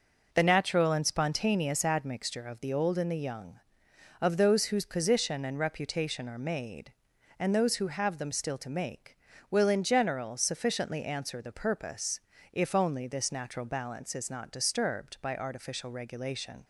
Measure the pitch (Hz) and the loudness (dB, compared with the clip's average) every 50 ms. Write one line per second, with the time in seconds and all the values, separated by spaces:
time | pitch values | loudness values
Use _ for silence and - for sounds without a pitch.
0 | _ _ _ _ _ _ _ 170 170 175 180 190 190 - - 175 165 160 156 151 | _ _ _ _ _ _ _ 4 6 8 6 6 4 4 4 4 6 6 4 2
1 | 151 - - - 156 151 156 - - 220 214 190 160 143 147 - - 160 160 156 | 2 0 2 2 0 2 0 0 0 2 2 2 0 0 0 0 2 2 2 0
2 | 135 135 123 110 - - - 123 117 120 120 113 - 135 135 143 160 175 180 175 | 0 -4 -8 -6 -6 -8 -8 -8 -10 -10 -10 -8 -4 -2 0 2 2 2 2 2
3 | 170 170 170 160 143 131 117 110 98 87 - - _ _ _ _ _ _ _ - | 0 -2 -2 -2 -4 -4 -6 -8 -10 -14 -18 -20 _ _ _ _ _ _ _ -20
4 | - - - - - 185 170 165 202 202 214 220 - - 208 208 - _ - 180 | -20 -20 -6 0 0 2 4 6 6 6 6 4 4 0 0 -2 -2 _ -2 0
5 | 160 190 240 233 - - 156 139 139 131 135 143 156 156 - - 147 - - 170 | 4 4 4 4 2 -2 -2 -4 -2 -4 -2 0 -2 -2 -2 -6 -8 -4 -2 -2
6 | 160 151 - - 123 123 117 117 131 160 170 143 123 113 98 73 - - _ _ | -2 -2 -4 -6 -8 -8 -8 -6 -4 -4 -4 -4 -4 -8 -12 -14 -16 -18 _ _
7 | _ _ _ _ _ _ - _ 175 190 202 220 233 240 233 - 202 175 147 196 | _ _ _ _ _ _ -8 _ 0 2 4 4 4 4 2 0 -2 -2 0 0
8 | 208 208 170 151 160 147 135 - - 156 139 131 - 127 139 175 175 120 90 _ | 0 -2 0 -2 -4 -4 -2 -2 -2 -2 -4 -4 -6 -4 -4 -4 -4 -4 -6 _
9 | _ - _ _ _ _ - - - _ 185 208 208 202 202 196 185 - 247 254 | _ -20 _ _ _ _ -20 -20 -8 _ 4 4 6 6 4 2 4 4 4 4
10 | 233 185 139 131 120 110 120 123 - - 160 - - 160 - - - - 156 151 | 4 4 0 -2 -4 -6 -4 -2 -2 -2 -2 0 0 0 0 0 -2 -2 -4 -4
11 | - - 147 143 135 - - 123 117 120 - - - 220 208 - - 85 - - | -4 -2 -4 -4 -4 -6 -8 -8 -10 -10 -10 -2 -2 -2 -2 -2 -4 -10 -8 -6
12 | - - - - _ _ _ - - _ - - 180 - - 190 185 170 143 127 | -4 -4 -4 -6 _ _ _ -20 -20 _ 0 0 0 2 4 4 4 4 0 -2
13 | 127 123 - 135 - - 143 131 123 120 - 127 123 117 139 135 123 120 117 - | -4 -4 -4 -2 -2 -2 -4 -6 -8 -6 -6 -8 -6 -4 -4 -4 -4 -6 -8 -10
14 | - - - 135 123 - 131 123 113 - - 131 - - - 233 240 170 117 101 | -10 -8 -8 -8 -6 -6 -8 -8 -10 -10 -6 -2 -2 0 2 2 0 0 0 -2
15 | 131 - - - - 135 131 - 123 135 127 120 - - 127 - - 123 120 123 | -6 -12 -16 -8 -6 -6 -4 -2 -4 -6 -6 -8 -8 -8 -8 -8 -8 -8 -8 -8
16 | 123 117 - 120 127 135 135 127 - - - 127 123 | -8 -8 -8 -6 -4 -4 -4 -4 -6 -10 -12 -16 -16